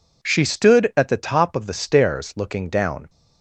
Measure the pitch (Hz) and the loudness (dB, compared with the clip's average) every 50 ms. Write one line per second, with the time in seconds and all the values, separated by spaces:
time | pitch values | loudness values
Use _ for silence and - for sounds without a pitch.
0 | _ _ _ _ _ - - 170 147 - - - - 208 233 240 220 - _ 143 | _ _ _ _ _ -2 0 0 0 -2 -2 2 4 6 6 6 2 2 _ 0
1 | 131 - 123 107 - - 135 151 170 165 - 131 107 101 90 - - - - 143 | 0 0 -2 -4 -4 -4 0 0 0 0 -2 -8 -8 -8 -10 -10 -4 2 2 2
2 | 127 92 73 67 71 - - 101 101 - - 98 92 87 95 101 101 87 69 69 | 4 2 -2 -6 -10 -10 -8 -10 -8 -6 -6 -8 -8 -4 -2 -2 -2 -2 -4 -8
3 | 71 - _ _ _ _ _ _ | -14 -20 _ _ _ _ _ _